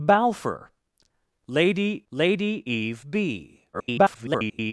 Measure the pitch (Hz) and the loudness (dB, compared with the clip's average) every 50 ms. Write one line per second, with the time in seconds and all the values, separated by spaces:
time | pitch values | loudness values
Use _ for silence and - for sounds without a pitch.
0 | 151 151 202 208 240 240 208 - - 120 82 - - - _ _ _ _ _ _ | 6 6 6 6 6 2 0 -2 -4 -4 -4 -6 -10 -20 _ _ _ _ _ _
1 | _ _ _ _ _ _ _ _ _ - 123 147 170 190 196 185 202 208 214 - | _ _ _ _ _ _ _ _ _ -4 0 2 2 2 2 2 0 -2 -2 -4
2 | _ _ - 131 160 180 196 180 208 208 214 - - 123 120 113 107 110 117 113 | _ _ -2 0 2 2 2 0 -2 -4 -4 -4 -4 -4 -4 -2 -2 -4 -6 -8
3 | - 143 147 214 208 160 117 87 71 - - _ _ _ - - - - 120 - | -10 -6 -4 -2 -2 -2 -4 -6 -10 -16 -20 _ _ _ -12 -10 -6 -4 2 2
4 | 196 196 - - 110 117 - 113 110 107 _ - 110 110 | 2 2 2 -6 -6 -4 -2 -2 -2 -4 _ -4 -4 -4